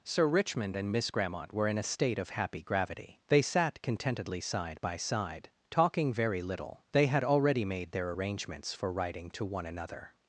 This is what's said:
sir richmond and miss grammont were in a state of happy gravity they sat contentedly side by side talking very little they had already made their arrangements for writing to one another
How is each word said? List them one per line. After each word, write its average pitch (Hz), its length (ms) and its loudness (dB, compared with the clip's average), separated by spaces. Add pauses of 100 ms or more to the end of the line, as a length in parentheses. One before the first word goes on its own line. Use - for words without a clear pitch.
sir - 240 4
richmond 127 480 0
and 98 160 0
miss 113 200 2
grammont 90 440 -2
were 107 140 2
in 107 100 2
a 104 60 0
state 120 360 0
of 92 120 -4
happy 92 300 -4
gravity - 680 -2
they 143 140 8
sat 165 400 0
contentedly 107 580 -2
side 85 420 -4
by 87 140 -2
side 85 540 -4 (200)
talking 165 440 2
very 107 280 0
little 90 420 -6 (100)
they 143 140 6
had 139 160 2
already 139 420 4
made 92 260 -4
their 90 200 -2
arrangements 90 640 -4
for 95 200 -2
writing 90 400 -4
to - 140 -4
one 92 200 -4
another 85 500 -10 (140)